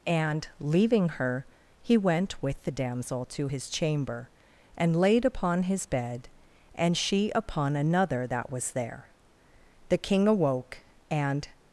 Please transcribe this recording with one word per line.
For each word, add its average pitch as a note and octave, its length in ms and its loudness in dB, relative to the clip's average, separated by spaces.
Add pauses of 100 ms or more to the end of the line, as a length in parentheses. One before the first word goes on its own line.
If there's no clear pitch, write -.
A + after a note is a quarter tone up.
And, D#3 420 0 (120)
leaving F#3+ 500 4
her, B2+ 360 -2 (360)
he A#3 160 4
went F#3+ 440 0
with C#3 220 -4
the - 80 -4
damsel B2 540 -4
to C#3+ 220 -6
his C3+ 240 -6
chamber, C#3 600 -2 (480)
and E3 220 2
laid A3 260 4
upon F3+ 380 0
his F#3 220 -2
bed, A#2+ 440 -6 (460)
and E3+ 220 2
she G3+ 380 0
upon D3 400 0
another D3 520 2
that B2 240 -4
was B2+ 200 -6
there. B2+ 380 -6 (800)
The F3+ 80 4
king G3 300 2
awoke, D3 520 0 (300)
and C#3+ 380 -2 (260)